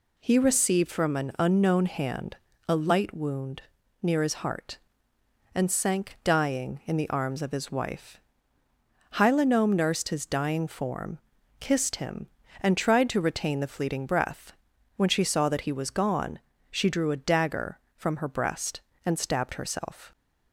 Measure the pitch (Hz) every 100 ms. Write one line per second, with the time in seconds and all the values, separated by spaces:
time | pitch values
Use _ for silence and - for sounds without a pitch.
0 | _ _ - 247 262 254 - 180 170 -
1 | 156 139 135 - 170 190 196 180 180 -
2 | 135 - - - _ _ - 160 156 180
3 | 202 165 147 139 135 135 - _ _ _
4 | 175 160 156 - 143 - - - _ _
5 | _ _ _ _ _ 185 185 - 196 190
6 | 196 - - 160 147 131 127 139 - 160
7 | 151 139 131 135 139 139 - 135 - -
8 | - - _ _ _ _ _ _ _ _
9 | _ - 214 277 277 233 214 190 160 165
10 | - 151 - 139 147 156 160 - 131 123
11 | 101 156 _ _ _ _ - 269 - -
12 | 135 - - _ _ - 196 185 - 170
13 | 170 208 165 - 156 139 139 - 139 135
14 | 135 175 - - - _ _ _ _ -
15 | 190 - 180 156 147 143 - 135 135 -
16 | 208 175 62 76 _ _ _ - 190 170
17 | 156 147 - 165 160 - 57 - _ _
18 | 170 156 147 127 123 - - - _ _
19 | - 165 - 139 127 - - - - -
20 | - _ _ _ _